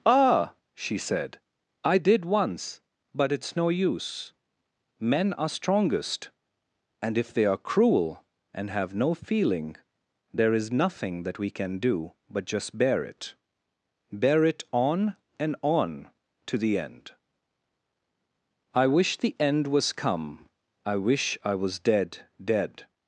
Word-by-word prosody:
"Ah!" 255 +2 +6 0.2
she - - -4
said, - - -3 0.4
"I 190 - +5
did 190 +1 +4
once, 170 - -1 0.3
but 140 0 +1
it's 145 - -4
no 170 0 +2
use; 180 +2 -1 0.7
men 185 - +2
are 155 -2 -2
strongest, 185 +4 0 0.7
and 110 +1 -3
if 115 0 -1
they 110 -3 +3
are 95 -1 0
cruel 195 - +3 0.3
and 100 0 -7
have 95 -3 -2
no 160 +12 +1
feeling, 95 - -1 0.6
there 110 -1 +3
is 110 0 0
nothing 125 - -1
that 90 0 -6
we 100 -1 -3
can 95 -1 -5
do 90 -7 -1 0.2
but - - -4
just - - -4
bear - - +2
it - - -11 0.8
bear 135 +10 +4
it 160 -1 +1
on 165 +12 +1 0.2
and 150 +1 -1
on 140 - 0 0.4
to - - -1
the 110 -1 +1
end. 80 -7 -8 1.6
I 130 +1 +5
wish 175 +8 +4
the 235 - -1
end 150 0 +2
was 140 -2 +3
come, 75 -1 -4 0.4
I 105 0 -1
wish 125 +8 +1
I 100 -1 0
was 95 -1 -2
dead 100 0 0 0.2
dead. - - -1
125 Hz, 140 wpm, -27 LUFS, -, 1.6 s, Ah